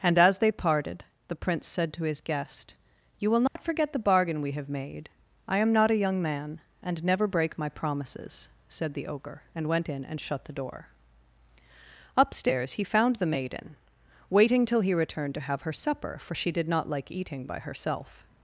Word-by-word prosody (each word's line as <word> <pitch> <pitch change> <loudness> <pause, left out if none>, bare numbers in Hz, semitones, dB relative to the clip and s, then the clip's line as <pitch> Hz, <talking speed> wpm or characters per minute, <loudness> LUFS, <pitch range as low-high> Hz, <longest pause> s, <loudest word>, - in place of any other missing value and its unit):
And 175 -1 +5
as 185 +3 +8
they 220 -1 +5
parted, 155 -7 0 0.2
the 175 - -5
prince 170 0 -2
said 165 -3 -2
to 165 +1 -4
his 155 -1 -1
guest, 150 -3 -5 0.4
'You 210 +1 +1
will 230 - +5
not 265 +3 0
forget 315 -2 0
the 275 - 0
bargain 185 -7 +4
we 140 -1 -2
have 140 -1 -6
made?' 135 - -7 0.4
'I 195 - +1
am 220 +2 +4
not 220 0 +6
a - - +5
young 190 -3 +1
man, 150 0 -4 0.2
and 175 -3 -4
never 185 +4 +3
break 165 -5 0
my 150 -2 -2
promises,' 145 -2 -6 0.2
said 155 -3 -4
the - - -6
ogre, 145 0 -9
and 160 -2 -4
went 165 0 +1
in 135 -2 -5
and 155 +1 -7
shut 140 0 -5
the 150 - -12
door. 135 -2 -8 1.3
Upstairs 130 0 +3
he 205 - -1
found 225 +5 +4
the 185 - 0
maiden, 135 -6 -4 0.5
waiting 235 +6 +7
till 235 0 +3
he 190 -3 +2
returned 155 -4 -1
to - - -6
have 140 -1 -3
her 160 - -3
supper, 295 - -2
for 170 - -8
she 170 +2 0
did 165 -1 -1
not 165 -2 0
like 140 -2 -4
eating 155 -8 -7
by - - -6
herself. - - -6
165 Hz, 200 wpm, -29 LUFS, 145-195 Hz, 1.3 s, as